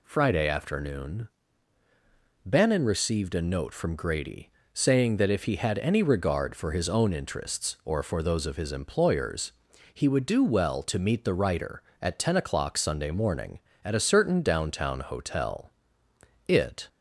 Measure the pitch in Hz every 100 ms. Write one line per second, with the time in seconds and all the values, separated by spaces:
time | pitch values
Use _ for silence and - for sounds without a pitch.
0 | _ 151 139 87 76 71 - 73 73 69
1 | 69 101 113 _ _ _ _ _ _ _
2 | _ _ _ _ 92 143 226 202 123 95
3 | - 110 92 90 85 90 65 - 82 80
4 | 87 78 69 - - _ _ - - 127
5 | 120 101 101 101 - 98 113 104 156 214
6 | 170 107 82 71 67 - 82 87 82 110
7 | 110 78 71 - - - - - - 78
8 | - 85 80 82 78 71 73 69 69 -
9 | 170 78 60 - - _ _ - - -
10 | 143 135 131 233 247 104 82 67 - 95
11 | 95 117 - 90 98 85 - - _ _
12 | 92 - 156 180 - 80 71 - - 78
13 | 73 87 110 71 50 - _ _ 101 110
14 | - 202 180 180 135 80 80 - 69 65
15 | - 64 - 82 55 - - _ _ _
16 | _ _ - _ - 180 65 - - _